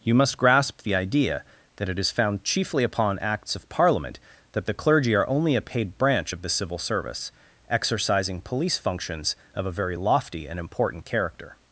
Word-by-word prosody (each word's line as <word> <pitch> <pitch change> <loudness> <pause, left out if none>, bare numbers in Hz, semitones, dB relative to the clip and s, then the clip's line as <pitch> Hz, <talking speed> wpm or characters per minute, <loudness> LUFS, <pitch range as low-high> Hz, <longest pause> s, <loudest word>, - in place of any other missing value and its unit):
You 115 - +1
must 135 0 +5
grasp 130 +2 +5
the 100 -3 -1
idea 95 +10 +1 0.3
that 105 -2 -4
it 95 - -4
is 95 - +2
found 105 -4 0
chiefly 175 - +1
upon 105 -4 0
Acts 105 -1 -2
of - - -13
Parliament - - +2 0.3
that - - -4
the - - -1
clergy 155 -8 +4
are 100 - +3
only 145 +2 +2
a 115 - +2
paid 105 -5 -5
branch 135 -7 +2
of 90 -1 -9
the 90 - -7
Civil 90 -1 0
Service, - - -4 0.4
exercising 95 -2 +1
police 145 - -1
functions 85 -4 -3 0.2
of 95 - -4
a 95 - -3
very 90 -1 -3
lofty 85 -3 0
and 85 +3 -9
important 85 -1 -3
character. - - -4
105 Hz, 185 wpm, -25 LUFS, 90-130 Hz, 0.4 s, must